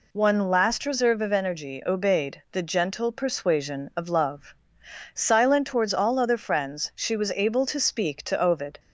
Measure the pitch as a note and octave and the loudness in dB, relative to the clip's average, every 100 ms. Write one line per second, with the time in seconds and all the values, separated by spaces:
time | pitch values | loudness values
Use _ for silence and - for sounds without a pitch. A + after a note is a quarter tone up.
0 | _ G3+ G#3 G#3 F#3+ F3+ G3+ A3+ C#4+ C4 | _ 0 2 4 2 4 2 0 -4 2
1 | A#3+ A3 G#3 G3+ F#3+ E3+ C#3+ C3+ - F#3 | 2 2 0 0 0 -6 -8 -6 -2 0
2 | G3 F3+ C#3 - _ F#3 E3+ F3+ F3+ F#3 | 2 2 0 -10 _ -6 -2 0 0 -2
3 | A#3 A3+ C4 - F#3 D#3 C#3 C#3 C#3 - | -4 -2 -4 0 2 2 0 -6 -6 -8
4 | E3+ E3+ C#3+ C#3+ - - _ _ - - | -2 0 0 -4 -18 -20 _ _ -20 -20
5 | - - - A3 B3+ C#4+ C#4 B3 G#3+ F#3 | -14 -6 2 4 6 4 2 0 0 2
6 | G#3 C4 A#3+ A#3 - D#3+ C#3 D3 - - | 2 2 0 -2 0 -2 -2 -8 -10 -8
7 | - A3 G#3 G3+ G#3 A#3+ C4+ D4 - - | -4 -2 -2 0 0 0 -2 -2 -2 -2
8 | F3 C#3+ - - F3 D#3+ C#3+ - _ | -4 -4 -6 0 2 0 -4 -12 _